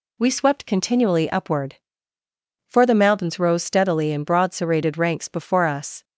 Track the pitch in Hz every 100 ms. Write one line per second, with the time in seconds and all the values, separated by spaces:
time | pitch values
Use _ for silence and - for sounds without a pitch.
0 | _ _ 240 - 269 285 - 190 - 247
1 | 226 170 160 185 - 151 139 - _ _
2 | _ _ _ _ _ _ _ 240 247 220
3 | 202 208 170 - 170 170 - 190 190 160
4 | 151 147 147 175 185 - 165 160 156 156
5 | 170 160 - 165 - 185 165 143 - -
6 | _